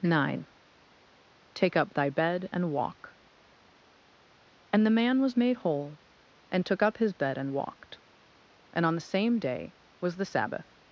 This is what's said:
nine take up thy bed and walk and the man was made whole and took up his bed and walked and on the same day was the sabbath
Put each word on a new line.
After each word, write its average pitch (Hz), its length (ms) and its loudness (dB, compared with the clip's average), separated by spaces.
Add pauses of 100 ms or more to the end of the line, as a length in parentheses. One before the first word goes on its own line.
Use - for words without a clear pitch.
nine 147 440 2 (1040)
take 185 220 0
up 156 180 2
thy 143 160 0
bed 170 420 -2
and 175 200 -2
walk - 460 -6 (1600)
and 214 100 6
the 220 140 4
man 247 240 2
was 262 160 0
made 247 200 2
whole 147 420 -4 (520)
and 180 140 0
took 190 160 0
up 214 160 2
his 220 160 0
bed 135 240 -2
and 135 160 -6
walked - 460 -8 (720)
and 170 140 0
on 165 80 2
the 165 80 -4
same 220 380 0
day 123 340 -4 (260)
was 175 160 -4
the 190 100 -4
sabbath - 520 -4 (140)